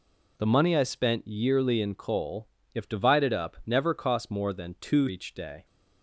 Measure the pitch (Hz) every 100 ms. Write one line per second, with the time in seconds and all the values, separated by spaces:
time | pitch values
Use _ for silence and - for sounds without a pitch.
0 | _ _ _ _ 110 127 175 165 131 -
1 | 120 113 - 107 123 135 131 117 101 98
2 | - 104 76 95 - _ _ 117 - 104
3 | 120 147 139 104 82 - - 123 160 156
4 | 127 117 - 101 101 95 87 90 - 147
5 | 135 92 - - 80 78 _ _ _ _